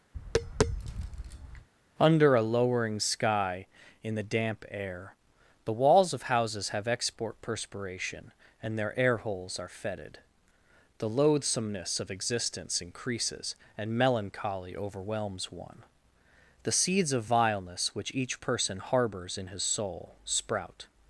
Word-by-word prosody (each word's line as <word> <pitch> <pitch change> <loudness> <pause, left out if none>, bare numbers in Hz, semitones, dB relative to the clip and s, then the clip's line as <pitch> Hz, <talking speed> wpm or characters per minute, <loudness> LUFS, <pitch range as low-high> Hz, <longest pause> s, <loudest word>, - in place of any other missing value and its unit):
"Under 155 -3 +8
a 115 - +5
lowering 120 -1 +2
sky, 100 -4 +1 0.4
in 110 0 -5
the 105 -1 -3
damp 110 +1 -2
air, 95 -1 -9 0.5
the 110 - -1
walls 150 - +7
of 130 - -5
houses 110 -5 0
have 105 +1 -4
export 120 +1 -2
perspiration 95 -2 -7 0.3
and 110 0 -5
their 105 +1 -3
air 125 -2 +5
holes 95 -4 -6
are 90 - -8
fetid; - - -9 0.8
the 110 - -2
loathsomeness 125 - +2
of - - -7
existence 115 +5 -1
increases 110 +7 -4 0.2
and 110 +2 -4
melancholy 100 -7 0
overwhelms 100 -1 -6
one; - - -15 0.8
the - - -3
seeds 185 -5 +4
of 120 -4 0
vileness 105 -7 +2
which 100 - -5
each 130 -2 -3
person 110 -7 0
harbors 100 -8 -1
in 95 -2 -9
his 90 -3 -4
soul, - - -2
sprout. - - -2
110 Hz, 120 wpm, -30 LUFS, 100-120 Hz, 0.8 s, Under